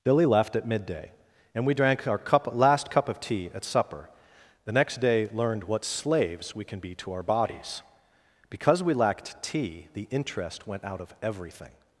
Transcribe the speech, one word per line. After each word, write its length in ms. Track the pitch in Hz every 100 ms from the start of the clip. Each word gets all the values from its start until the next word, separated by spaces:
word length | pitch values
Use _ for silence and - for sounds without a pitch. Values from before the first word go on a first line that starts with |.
Billy 220 | 131 143
left 300 | 165 107 110
at 120 | 113 113
midday, 440 | 110 95 80 - _ _ _ _
and 120 | 117
we 80 | 131
drank 340 | 139 135 131 131
our 100 | 104
cup 320 | - 143 -
last 360 | 120 135 143 -
cup 200 | 147 131
of 100 | 107
tea 300 | - 107 87
at 100 | -
supper; 460 | - 123 - 73 73 - _ - - _
the 60 | -
next 280 | 117 143 -
day 300 | 123 113 107
learned 340 | 110 117 110
what 200 | 98 107
slaves 720 | - - 143 160 92 85 -
we 100 | 107
can 140 | 101 101
be 160 | 90
to 160 | 90 -
our 120 | 92
bodies. 580 | 87 110 107 - - - - _ _ _ _ _ _
Because 340 | 104 - 180
we 100 | 175
lacked 480 | 131 107 95 - -
tea, 460 | - 156 107 82 -
the 140 | 104 107
interest 560 | 135 139 - 85 - -
went 160 | 98
out 180 | 98 95
of 120 | 90 -
everything. 500 | 110 101 85 - 71 _ _ _